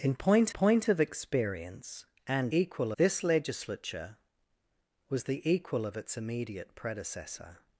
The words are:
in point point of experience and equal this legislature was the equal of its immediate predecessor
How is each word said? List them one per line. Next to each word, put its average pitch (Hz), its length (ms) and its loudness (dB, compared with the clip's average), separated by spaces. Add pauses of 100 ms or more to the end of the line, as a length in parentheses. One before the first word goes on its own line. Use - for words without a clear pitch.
in 135 120 2
point 214 400 4
point 220 400 4
of 175 100 4
experience 98 1040 -2 (220)
and 131 260 0
equal 156 440 0
this 185 260 2
legislature 113 920 -2 (920)
was 131 180 -2
the 135 220 -2
equal 165 380 0
of 104 120 -6
its - 200 -8
immediate 113 580 -6
predecessor 90 880 -10 (180)